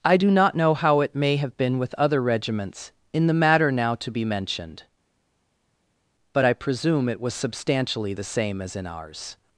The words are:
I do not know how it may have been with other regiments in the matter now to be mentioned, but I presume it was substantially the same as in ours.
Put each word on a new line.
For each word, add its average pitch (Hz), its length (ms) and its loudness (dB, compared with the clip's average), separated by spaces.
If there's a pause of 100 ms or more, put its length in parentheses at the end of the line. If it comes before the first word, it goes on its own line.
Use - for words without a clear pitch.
I 175 140 6
do 196 160 4
not 190 240 4
know 160 200 4
how 147 260 4
it 139 120 -2
may 143 220 0
have 143 220 -4
been 127 200 0
with 127 180 -4
other 143 280 2
regiments 110 720 -4 (180)
in 160 160 2
the 165 60 2
matter 160 360 4
now 117 280 0
to - 160 -10
be 113 100 -4
mentioned, 95 600 -6 (1500)
but 131 140 4
I 123 80 6
presume 139 560 0
it 107 140 -6
was 120 120 -4
substantially 123 800 -4
the 101 120 -8
same 104 380 -4
as 95 140 -10
in 95 120 -8
ours. 82 500 -14 (200)